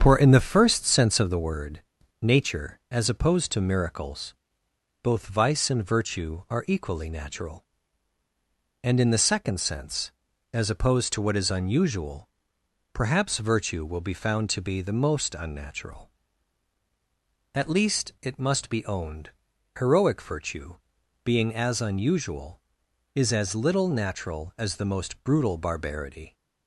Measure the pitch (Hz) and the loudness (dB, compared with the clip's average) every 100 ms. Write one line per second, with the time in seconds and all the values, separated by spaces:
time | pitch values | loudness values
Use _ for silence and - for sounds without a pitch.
0 | 139 135 143 131 - 190 226 - - - | 8 8 8 8 6 6 6 4 2 4
1 | 113 - 95 87 80 76 73 78 _ _ | 4 2 0 0 -2 -4 -8 -12 _ _
2 | _ _ 110 135 - - 92 - _ 123 | _ _ 4 4 2 -6 -8 -14 _ -2
3 | 113 117 156 180 - - 95 95 87 - | -2 2 2 2 0 0 2 2 0 -4
4 | 71 73 - _ _ _ _ _ _ _ | -8 -10 -14 _ _ _ _ _ _ _
5 | 120 117 - 101 117 151 - 127 98 113 | 0 0 -2 2 2 2 0 0 2 0
6 | - - 80 82 - 117 - 190 - 82 | 0 -6 -6 -8 -6 -6 -2 -2 -2 -4
7 | 80 80 73 - 85 80 _ _ _ _ | -4 -8 -10 -10 -10 -12 _ _ _ _
8 | _ _ _ _ _ _ _ _ 123 123 | _ _ _ _ _ _ _ _ 0 4
9 | 120 113 - 208 - 92 - 73 71 - | 4 4 2 0 -2 -4 -4 -6 -8 -8
10 | - _ _ _ _ 117 107 107 131 127 | -8 _ _ _ _ -4 -2 0 2 2
11 | - - 104 101 92 92 92 131 185 104 | 0 -2 0 0 0 -2 0 0 0 -2
12 | 73 71 - _ _ _ _ _ _ - | -6 -10 -16 _ _ _ _ _ _ -4
13 | 110 175 208 - 107 113 - 82 80 87 | 0 0 0 -4 0 0 0 -6 -6 -6
14 | 90 90 110 107 107 - 95 95 92 110 | -6 -4 -2 -2 -2 -4 -4 -4 -4 0
15 | 147 151 - 78 80 71 71 - - - | 0 0 -4 -6 -8 -8 -10 -12 -12 -16
16 | - _ _ _ _ _ _ _ _ _ | -20 _ _ _ _ _ _ _ _ _
17 | _ _ _ _ _ 135 147 180 214 - | _ _ _ _ _ -4 0 2 2 0
18 | - _ 131 135 131 135 - 113 107 98 | -6 _ -10 -4 -2 -2 -2 -4 -2 -4
19 | 80 78 76 _ _ _ _ - 127 165 | -4 -10 -14 _ _ _ _ -2 4 4
20 | 190 - - 78 - 71 73 - _ _ | 4 -2 -8 -8 -8 -12 -14 -18 _ _
21 | _ _ - 120 113 113 120 117 113 98 | _ _ 0 2 2 0 -2 -2 -2 0
22 | 113 180 101 73 71 - _ _ _ _ | 0 0 -2 -8 -10 -16 _ _ _ _
23 | _ 139 120 113 101 110 139 190 185 123 | _ -2 0 0 0 0 0 2 2 0
24 | 98 - - 78 82 - 110 - 101 98 | -2 -6 -8 -8 -8 -6 -6 -2 -2 -2
25 | 92 - - 151 120 82 85 82 76 76 | -4 -8 0 2 2 -2 -4 -4 -4 -6
26 | 69 76 76 _ _ _ | -8 -12 -18 _ _ _